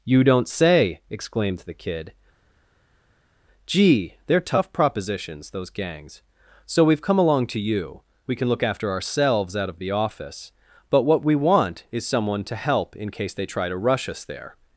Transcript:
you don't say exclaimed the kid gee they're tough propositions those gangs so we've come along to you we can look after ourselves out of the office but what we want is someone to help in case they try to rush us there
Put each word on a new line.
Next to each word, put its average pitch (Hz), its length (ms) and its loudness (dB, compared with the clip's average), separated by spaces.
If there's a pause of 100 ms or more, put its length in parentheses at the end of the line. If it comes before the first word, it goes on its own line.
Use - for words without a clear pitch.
you 131 180 6
don't 127 240 4
say 160 640 2
exclaimed 101 500 -4
the 87 140 -14
kid 82 400 -8 (1500)
gee 156 600 4
they're 175 140 4
tough - 320 0
propositions 98 800 -4
those 92 200 -10
gangs 78 520 -10 (440)
so - 180 2
we've 156 180 4
come 196 160 0
along 151 300 2
to 113 120 -6
you 101 420 -4 (240)
we 127 100 -4
can 123 120 -2
look 120 140 0
after 107 280 -2
ourselves 101 680 -2
out 98 140 -4
of 85 80 -16
the 92 120 -6
office 104 640 -6 (380)
but 135 140 4
what 143 200 2
we 151 100 2
want 143 560 0
is 117 160 -6
someone 104 380 -2
to 113 120 -8
help 117 380 -2
in 104 160 -10
case 98 240 -8
they 98 120 -6
try 90 220 -6
to 90 80 -6
rush 123 320 -2
us - 160 -10
there - 340 -14 (180)